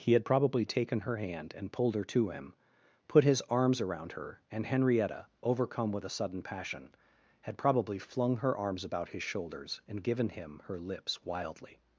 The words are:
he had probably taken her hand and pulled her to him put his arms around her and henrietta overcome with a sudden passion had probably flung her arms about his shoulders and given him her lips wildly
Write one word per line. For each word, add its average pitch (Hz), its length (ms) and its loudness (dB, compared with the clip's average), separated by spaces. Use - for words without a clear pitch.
he 117 120 6
had 120 120 6
probably 131 400 4
taken 117 380 0
her 113 160 -4
hand 85 360 -6
and 95 200 -8
pulled 120 200 2
her 104 120 -2
to 113 240 2
him 71 240 -10
put 143 200 8
his 139 240 4
arms 127 320 4
around 82 320 -4
her 76 260 -10
and 110 160 -4
henrietta 123 600 2
overcome 120 480 0
with 98 140 -4
a 95 40 -8
sudden 92 320 -4
passion 78 540 -10
had 107 160 -8
probably 117 400 2
flung 123 400 0
her 131 180 0
arms 98 300 -4
about 87 240 -4
his 90 120 -8
shoulders 78 680 -6
and 101 120 -6
given 117 280 0
him 76 380 -12
her 92 120 -6
lips - 460 -8
wildly 85 540 -8